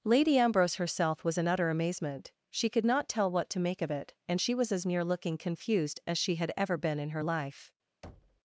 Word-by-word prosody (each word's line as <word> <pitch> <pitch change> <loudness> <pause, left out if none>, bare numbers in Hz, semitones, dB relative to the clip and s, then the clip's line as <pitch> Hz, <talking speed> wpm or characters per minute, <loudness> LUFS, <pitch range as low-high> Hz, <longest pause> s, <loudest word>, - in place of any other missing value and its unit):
Lady 265 +5 +5
Ambrose 190 -8 +4
herself 170 -3 -1
was 165 0 0
in 170 -1 +1
utter 175 -1 +2
amazement. 160 -3 -3 0.2
She 230 - 0
could 230 0 +1
not 250 +5 +3
tell 205 -4 +1
what 180 -1 -1
to 190 - -2
make 180 0 -1
of 155 - -3
it, 140 -1 -6
and 175 +1 0
she 245 - +2
was 250 -3 0
as 185 -3 0
near 180 -2 0
looking 175 -2 -2
confused 170 -1 -2
as 170 0 0
she 180 +1 +1
had 165 -1 -2
ever 195 -2 +1
been 155 -2 -2
in 150 +1 -5
her 155 -1 -4
life. 155 -3 -4
175 Hz, 220 wpm, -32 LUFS, 165-195 Hz, 0.2 s, Lady